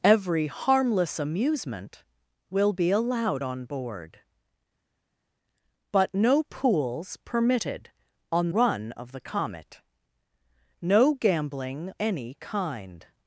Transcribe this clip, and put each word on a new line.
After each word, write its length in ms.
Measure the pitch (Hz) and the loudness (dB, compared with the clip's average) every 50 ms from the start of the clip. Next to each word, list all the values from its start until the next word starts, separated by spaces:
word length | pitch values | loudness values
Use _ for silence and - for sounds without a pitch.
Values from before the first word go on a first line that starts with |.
| - | 8
Every 440 | 202 214 214 190 180 170 160 156 | 6 6 6 4 0 0 0 0
harmless 720 | 147 - - - - 269 269 262 247 220 185 180 165 - - | -2 -4 -2 2 4 4 4 4 2 2 2 0 0 -2 -4
amusement 840 | 147 147 160 180 240 294 311 240 - 131 110 92 95 - - - _ _ _ _ _ _ _ _ _ _ | -4 -2 -2 0 0 0 0 -2 -4 -6 -6 -6 -8 -12 -16 -20 _ _ _ _ _ _ _ _ _ _
will 240 | 190 190 202 208 190 | 0 2 2 2 2
be 160 | 185 175 175 | 2 2 2
allowed 540 | 190 214 233 240 254 233 233 214 156 135 | 2 2 0 0 -2 -2 0 -2 -2 -2
on 240 | 147 131 127 127 127 | -2 -4 -4 -6 -6
board, 540 | 120 143 135 127 120 107 90 82 80 - - _ _ _ _ _ _ _ _ _ _ _ _ _ _ _ _ _ _ _ _ _ _ _ _ _ _ _ _ _ _ _ _ _ _ | -6 -6 -6 -6 -6 -8 -8 -10 -12 -16 -20 _ _ _ _ _ _ _ _ _ _ _ _ _ _ _ _ _ _ _ _ _ _ _ _ _ _ _ _ _ _ _ _ _ _
but 200 | - 196 190 - | 2 2 2 2
no 300 | - 190 214 233 269 302 | 2 2 4 4 4 2
pools 760 | 302 _ - - - 262 202 156 135 120 120 147 185 - - - _ | 2 _ -8 0 2 2 4 4 2 0 -2 -4 -6 -10 -14 -18 _
permitted 680 | - - 233 233 240 254 240 - 147 98 80 - - _ _ _ _ _ _ _ _ | -4 -2 0 2 2 2 2 0 -4 -6 -6 -10 -18 _ _ _ _ _ _ _ _
on 180 | 165 175 175 175 | 0 0 0 2
run 420 | 165 214 247 226 131 104 107 110 | 2 2 2 2 0 -2 -6 -8
of 200 | 123 - 120 120 | -8 -10 -12 -10
the 80 | 127 135 | -12 -14
comet 600 | _ - - 202 160 120 92 80 - _ - - _ _ _ _ _ _ _ _ _ _ _ _ _ _ _ _ _ _ _ _ | _ -6 -4 -4 -4 -4 -6 -10 -14 _ -20 -20 _ _ _ _ _ _ _ _ _ _ _ _ _ _ _ _ _ _ _ _
no 320 | 170 175 196 214 254 294 | 0 2 4 6 6 4
gambling 760 | 294 262 - 202 175 156 147 143 143 135 131 131 135 143 170 190 - _ | 2 2 2 2 2 2 -2 -4 -4 -6 -6 -6 -6 -8 -8 -10 -6 _
any 340 | 202 220 196 147 117 117 135 _ | -2 -2 -2 -2 -4 -8 -10 _
kind. 680 | - - - 208 185 165 135 110 95 92 87 82 - _ _ _ _ | -12 -6 -4 -4 -2 -2 -4 -6 -8 -12 -14 -16 -18 _ _ _ _